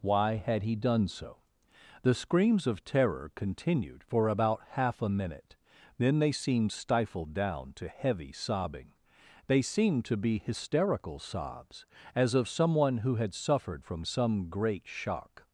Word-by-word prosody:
Why 105 +2 +3
had 110 0 -1
he 115 +1 0
done 110 -2 +2
so? - - -12 0.6
The 125 -1 +5
screams 195 - +3
of 115 -8 -1
terror 130 - +1
continued 100 - -2
for 115 -2 +2
about 110 0 +2
half 125 -3 -1
a 110 - 0
minute. 95 -8 -4 0.4
Then 130 +5 +4
they 150 -1 +4
seemed 120 -6 +1
stifled 105 -10 -1
down 80 -9 -3
to - - -9
heavy 70 - -3
sobbing. - - -5 0.5
They 135 0 +5
seemed 165 - +2
to 120 - -1
be 110 +1 0
hysterical - - -1
sobs, - - -9 0.3
as 125 0 +3
of 125 -6 +3
someone 150 -6 +3
who 130 +3 0
had 110 -5 -2
suffered - - -1
from 85 -2 -8
some 110 -4 0
great 100 +2 -2
shock. - - -7
115 Hz, 150 wpm, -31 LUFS, 100-130 Hz, 0.6 s, The